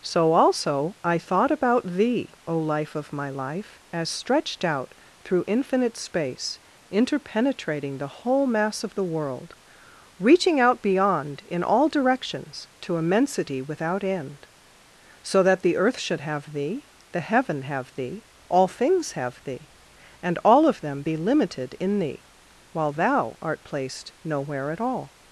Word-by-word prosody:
So 165 -2 +3
also 170 - +3
I 170 -1 +2
thought 185 - +2
about 250 -6 +2
thee, 205 +5 0
O 165 0 -1
Life 155 -1 -2
of 150 0 -8
my 140 -1 -5
life, 140 - -8
as 165 -1 -2
stretched 300 +5 -1
out - - -2 0.3
through 180 -3 +1
infinite 250 +2 0
space, 150 -8 -4 0.3
interpenetrating 215 - -1
the 140 - -5
whole 260 - 0
mass 215 -2 0
of 225 - -7
the 200 - -1
world, 160 -2 -5 0.6
reaching 325 - +6
out 245 0 +5
beyond 185 -8 +1
in 175 0 -3
all 220 +11 +5
directions, 255 - -1
to 175 -4 -4
immensity 170 - 0
without 160 +7 -4
end; 155 -8 -5 0.7
so 190 -1 +4
that 185 -1 +4
the 175 - +3
earth 230 +8 +2
should 170 -6 -2
have 150 0 -6
thee, 150 - -5 0.2
the 175 - -2
heaven 195 - 0
have 135 -2 -7
thee, 140 - -8 0.2
all 185 +1 +5
things 315 - +1
have 125 -1 -7
thee, 140 +2 -10 0.5
and 175 0 -2
all 260 +9 +9
of 270 - +3
them 140 -3 -7
be 160 +1 -2
limited 170 - 0
in 195 +3 0
thee, 160 -10 -4 0.5
while 155 -2 -1
thou 220 - +1
art 155 -1 -4
placed 135 -3 -7
nowhere 145 -2 -4
at 160 - -6
all. 250 +2 -4
175 Hz, 150 wpm, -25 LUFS, 150-230 Hz, 0.7 s, all